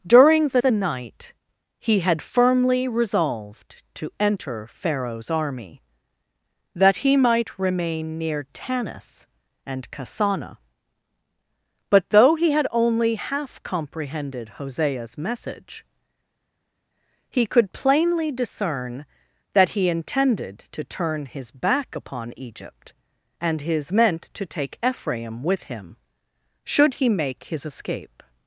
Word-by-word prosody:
During 295 - +9
the 255 -2 +2
the 255 0 +4
night 160 - -4 0.4
he 220 -3 +2
had 170 -3 +1
firmly 255 +1 +3
resolved 165 - -2
to - - -7
enter 150 - -1
Pharaoh's 125 - -4
army, 135 - -4 0.9
that 195 0 +5
he 275 0 +3
might 235 -6 +2
remain 165 -4 -2
near 150 -4 -3
Tanis 245 - -6 0.4
and 130 -1 -7
Kasana; 195 - -3 1.3
but 200 -3 +5
though 245 +10 +8
he 330 -1 +2
had 300 -1 +2
only 230 -1 +2
half 280 +4 -5
comprehended 145 - -6
Hosea's 135 -2 -4
message, 225 +11 -8 1.4
he 245 -3 +1
could 225 -4 +3
plainly 315 +3 +2
discern 150 - -4 0.5
that 190 -3 +6
he 190 -4 +1
intended 175 - -1
to 155 - -6
turn 155 -5 -3
his 130 -3 -9
back 255 - -1
upon 120 -2 -8
Egypt 125 -4 -13 0.5
and 160 -3 -1
his 155 -1 -2
meant 210 -6 +3
to 200 - -5
take 150 -4 -6
Ephraim 120 - -3
with 190 +3 0
him, 110 - -11 0.7
should 290 -3 +4
he 260 -4 +2
make 150 - -2
his 155 -3 -6
escape. 145 -5 -8
175 Hz, 115 wpm, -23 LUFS, -, 1.4 s, During